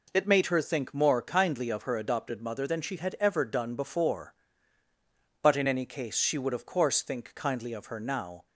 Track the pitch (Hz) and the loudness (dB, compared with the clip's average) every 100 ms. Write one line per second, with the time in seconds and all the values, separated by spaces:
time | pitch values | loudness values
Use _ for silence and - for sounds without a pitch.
0 | _ 190 185 196 180 170 143 156 131 143 | _ -2 4 4 4 0 0 -2 -2 2
1 | 147 123 - 180 190 123 120 107 - 113 | 4 4 2 2 2 0 -2 -4 -2 -2
2 | 110 120 - 110 113 113 139 165 156 175 | 0 -2 -2 -6 -4 -4 -2 -4 -4 -6
3 | 185 185 202 175 120 123 117 120 135 175 | -6 0 0 2 0 -2 -2 -4 -4 0
4 | 160 92 78 _ _ _ _ _ _ _ | 0 0 -6 _ _ _ _ _ _ _
5 | _ _ _ _ 151 139 135 131 127 - | _ _ _ _ 4 6 2 0 -4 -6
6 | 120 - - 151 131 120 - 180 151 - | -6 -2 -2 0 -2 -4 -4 2 2 2
7 | - 127 - - 143 127 120 110 - 113 | -2 -8 -8 -4 -2 -2 -4 -8 -8 -6
8 | 117 135 90 87 _ | -2 -4 -4 -12 _